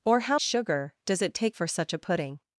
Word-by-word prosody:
or, 235 +2 +6
"How 280 +4 +3
sugar 145 - 0
does 195 -1 +1
it 190 - 0
take 225 0 0
for 170 -6 -2
such 165 0 -2
a - - -3
pudding 150 -5 -3
180 Hz, 230 wpm, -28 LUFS, 160-230 Hz, -, or